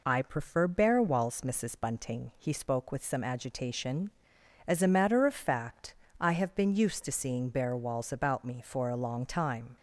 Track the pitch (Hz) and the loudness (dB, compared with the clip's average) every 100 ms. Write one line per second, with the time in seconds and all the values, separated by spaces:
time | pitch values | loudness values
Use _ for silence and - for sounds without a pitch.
0 | 139 127 131 151 - - 175 180 214 247 | 2 2 0 -6 -2 0 2 4 4 6
1 | 226 127 117 - 131 - 117 - 113 113 | 4 4 2 -2 -4 -4 -6 -4 -4 -4
2 | - 117 123 - - 147 - 127 - - | -6 -8 -8 -8 -4 -4 0 -2 -2 -8
3 | - 131 123 127 131 - 123 - 127 143 | -4 -4 -2 -4 -6 -6 -6 -4 -4 -4
4 | 202 _ _ _ _ _ - 170 185 190 | -4 _ _ _ _ _ -2 2 4 4
5 | 202 240 277 - - 127 117 - - - | 4 4 4 2 -2 0 -2 -12 -20 -20
6 | - - 175 170 185 - 202 196 214 - | -20 -2 2 2 0 2 2 4 2 0
7 | - - 135 123 127 131 123 123 120 117 | -6 -4 -2 -2 0 0 0 -2 -2 -4
8 | 117 131 143 131 123 123 - 135 123 120 | -4 -2 0 0 -4 -10 -6 -4 -2 -2
9 | 120 120 127 - 156 117 120 123 | -2 -4 -2 -2 -2 -2 -8 -18